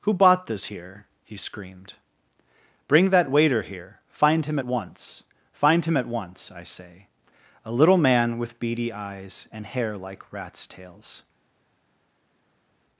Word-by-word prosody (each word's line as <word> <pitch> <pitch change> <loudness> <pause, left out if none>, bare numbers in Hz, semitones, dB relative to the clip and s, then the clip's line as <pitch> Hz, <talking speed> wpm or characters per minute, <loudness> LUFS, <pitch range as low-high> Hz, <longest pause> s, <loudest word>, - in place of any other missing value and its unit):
"Who 215 - +1
bought 185 -1 +5
this 110 -4 -4
here?" 95 +4 -11 0.2
he 105 - -14
screamed. 95 -1 -12 0.9
"Bring 180 +6 +5
that 180 -7 +4
waiter 145 -5 +4
here. 95 +1 -14
Find 155 +1 +2
him 150 -1 -3
at 135 - -2
once. 125 -6 -7 0.3
Find 160 +4 +3
him 165 -2 0
at 125 - -2
once, 100 -6 -8
I 85 -1 -15
say. 90 +2 -14 0.6
A 110 - -11
little 155 +10 +6
man 120 -6 +3
with 120 0 -7
beady 120 0 -4
eyes 100 -2 -11
and 110 -1 -11
hair 110 -2 -4
like 95 0 -14
rats' - - -10
tails." 90 -2 -16
115 Hz, 145 wpm, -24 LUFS, 95-150 Hz, 0.9 s, little